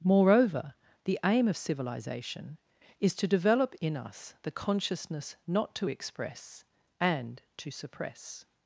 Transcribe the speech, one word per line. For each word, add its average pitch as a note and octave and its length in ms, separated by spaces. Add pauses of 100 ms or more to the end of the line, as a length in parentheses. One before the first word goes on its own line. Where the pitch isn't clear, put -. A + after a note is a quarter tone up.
Moreover, F#3+ 720 (300)
the - 200
aim A3+ 220
of G3 100
civilization B2 1000 (420)
is F#3+ 160
to - 120
develop G#3 540
in D#3 160
us - 460
the - 80
consciousness - 840 (100)
not F#3+ 280
to F#3+ 140
express, - 760 (340)
and C3 440 (160)
to C#3+ 120
suppress. - 760 (200)